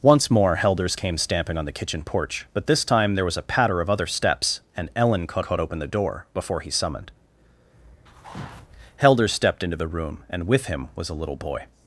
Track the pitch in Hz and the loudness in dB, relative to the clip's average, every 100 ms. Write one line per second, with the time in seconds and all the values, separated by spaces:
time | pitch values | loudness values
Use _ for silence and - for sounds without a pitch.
0 | 135 147 - 113 98 82 104 92 90 - | 8 6 6 4 4 4 2 2 -2 -2
1 | 95 80 - 87 82 80 73 - - 80 | -4 -4 -2 -2 -2 -4 -4 -6 -6 -6
2 | - 95 76 - - 104 - 151 - 117 | -4 -4 -4 -8 -6 -6 0 0 4 2
3 | 107 98 90 87 - 135 113 90 87 98 | 4 2 0 -2 -4 0 2 2 0 0
4 | 85 - 101 - - - _ - 80 - | -2 0 0 0 -4 -6 _ -10 -6 0
5 | 120 101 85 95 87 87 82 82 73 107 | 2 2 -2 -6 -2 -2 -2 -4 -4 -2
6 | 98 - - 92 - 85 76 - 87 64 | -2 -4 -8 -8 -4 -6 -4 -4 -4 -6
7 | - - _ _ _ _ _ _ - - | -12 -20 _ _ _ _ _ _ -20 -20
8 | - - - - - - - - - - | -20 -20 -16 -12 -12 -16 -20 -20 -20 4
9 | 139 127 107 - 101 - 90 82 80 82 | 6 6 2 2 0 2 -4 -2 -4 -2
10 | 78 80 - 90 85 131 - 76 64 - | -4 -8 -8 -6 2 0 0 -6 -6 -10
11 | 85 78 78 69 80 64 - _ | -8 -6 -6 -6 -6 -8 -10 _